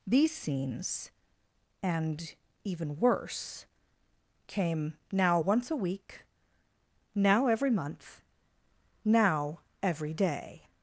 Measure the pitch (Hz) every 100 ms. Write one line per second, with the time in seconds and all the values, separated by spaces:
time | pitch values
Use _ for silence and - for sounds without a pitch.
0 | - 254 311 - - 135 135 120 - -
1 | - _ _ _ _ _ _ _ 190 165
2 | 160 151 170 - _ _ 202 165 151 147
3 | 247 - - - - - - _ _ _
4 | _ _ _ _ - - 170 160 151 -
5 | _ 190 185 175 160 226 240 311 180 196
6 | - - _ _ _ _ _ _ _ _
7 | _ 208 196 208 262 226 269 214 143 160
8 | - - _ _ _ _ _ _ _ _
9 | 208 226 202 156 147 165 _ _ 196 156
10 | 151 160 190 147 - - - _